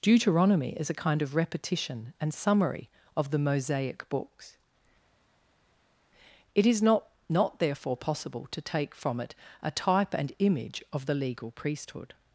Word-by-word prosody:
Deuteronomy 200 - +6
is 155 - -3
a 165 - -2
kind 155 0 0
of 145 -1 -3
repetition 165 -7 -2
and 155 -1 -2
summary 185 - +2 0.3
of 150 -3 0
the 150 - +1
Mosaic 140 -2 -1
books: - - -7 2.0
it 205 +2 +5
is 235 -3 +5
not 220 -1 +5 0.2
not 185 +6 +2
therefore 140 -5 -1
possible 150 -3 -5
to - - -5
take 155 -2 -3
from 120 -5 -3
it - - -10 0.3
a 155 - -3
type 190 +3 +2
and 140 - -2
image 195 -5 +1
of 145 -3 -5
the 150 - +1
legal 125 -4 -4
priesthood. 145 +3 -7
155 Hz, 145 wpm, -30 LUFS, 140-185 Hz, 2.0 s, Deuteronomy